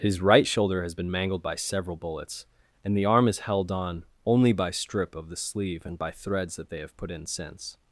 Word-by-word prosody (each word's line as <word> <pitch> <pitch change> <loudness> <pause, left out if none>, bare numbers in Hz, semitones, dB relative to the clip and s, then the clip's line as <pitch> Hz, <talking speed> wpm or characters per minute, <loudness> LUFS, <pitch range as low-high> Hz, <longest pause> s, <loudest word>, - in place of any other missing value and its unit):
His 100 -3 +1
right 100 +3 +8
shoulder 95 -4 +2
has 85 -1 -6
been 90 +2 -5
mangled 95 0 -1
by - - -4
several 90 -3 -3
bullets, 80 0 -8 0.4
and 100 +1 0
the 100 - +2
arm 115 +4 +7
is 105 -4 +1
held 100 -3 -1
on 90 -2 -4 0.2
only 120 +1 +6
by 95 -4 -1
strip 80 - -3
of 80 0 -11
the 85 - -12
sleeve 90 -2 -4
and 85 -1 -10
by 80 0 -4
threads 95 +1 -4
that - - -11
they - - -8
have - - -12
put - - -9
in - - -10
since. - - -8
95 Hz, 225 wpm, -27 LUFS, 85-100 Hz, 0.4 s, right